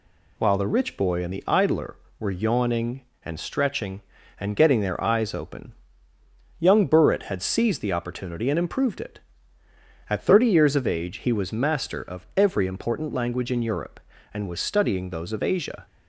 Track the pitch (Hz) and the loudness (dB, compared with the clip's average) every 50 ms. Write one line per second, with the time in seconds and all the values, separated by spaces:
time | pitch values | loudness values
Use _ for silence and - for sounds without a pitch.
0 | _ _ _ _ _ _ _ _ 117 104 98 98 98 104 165 247 262 - - - | _ _ _ _ _ _ _ _ 2 2 2 2 0 0 0 -2 -2 -4 -4 -2
1 | 101 92 87 87 90 87 92 - - - 147 180 202 175 113 80 65 - - - | -2 0 0 -2 -2 -4 -6 -6 -4 0 0 2 2 2 0 -2 -4 -8 -12 -18
2 | - - - _ 110 101 95 87 104 110 117 123 123 120 120 117 117 117 123 135 | -20 -20 -14 _ -6 -6 -4 -2 0 0 0 0 0 0 0 0 -2 -2 -4 -8
3 | _ _ _ _ _ - 82 - - - - 143 143 139 - - 110 95 95 101 | _ _ _ _ _ -10 -8 -8 -10 -8 -2 -2 -2 0 -2 -4 -6 -6 -8 -10
4 | _ _ _ - - - - - - 104 104 - 151 156 135 110 101 95 85 - | _ _ _ -20 -20 -20 -12 -6 -6 -4 2 4 4 4 4 2 2 0 -2 -2
5 | - 107 117 113 113 104 - 85 78 - - - - - - - - _ _ _ | 0 0 0 0 -2 -2 -4 -8 -8 -8 -12 -14 -14 -16 -20 -20 -20 _ _ _
6 | _ _ _ _ _ _ _ _ - _ - - 165 180 202 220 190 131 156 160 | _ _ _ _ _ _ _ _ -20 _ -8 0 4 4 6 6 4 6 6 6
7 | 156 120 87 - - - 98 90 - - - - 233 233 165 - - 101 90 85 | 6 6 4 2 -2 -6 -6 -6 -4 -4 0 0 2 0 0 0 -2 -2 -2 -2
8 | - 110 98 - 101 87 85 85 113 131 147 165 180 170 - 262 269 240 - - | -2 -6 -10 -8 -8 -8 -6 -2 -2 0 0 0 -2 -2 0 0 0 0 -2 -4
9 | - - - - - _ - _ _ _ _ _ _ _ - - - - - - | -10 -10 -12 -20 -20 _ -20 _ _ _ _ _ _ _ -20 -20 -20 -20 -20 -20
10 | - - 107 104 - - 170 220 254 233 196 160 151 143 135 143 123 113 87 82 | -4 -4 -4 0 4 6 6 6 6 6 6 6 6 6 4 2 0 2 0 0
11 | 85 90 - - - 127 117 104 95 87 - 110 131 151 160 135 - - - 71 | -2 -4 -8 -4 -2 0 0 0 -2 -2 -2 -2 0 0 0 -2 -4 -6 -8 -10
12 | - - 90 90 - - - - 208 190 - 107 95 92 95 92 - 117 117 123 | -8 -8 -12 -12 -12 -4 0 2 2 2 2 0 0 0 -2 -4 -4 -4 -2 -2
13 | 156 147 - 131 120 123 120 127 120 123 127 120 117 113 101 85 - - - - | -4 -4 -2 -2 -2 -2 -2 -2 -2 -2 -2 -2 0 0 -2 -4 -4 -8 -14 -20
14 | _ - - - - _ - 107 104 90 87 - - - - 208 196 135 98 92 | _ -20 -20 -20 -20 _ -6 -6 -4 -4 -6 -6 -6 -2 0 0 2 2 0 -2
15 | 92 92 90 82 85 95 110 107 - 165 185 180 - - - - - _ _ _ | -4 -4 -6 -6 -6 -6 -4 -4 -2 -2 -2 -2 -4 -8 -12 -14 -16 _ _ _
16 | _ | _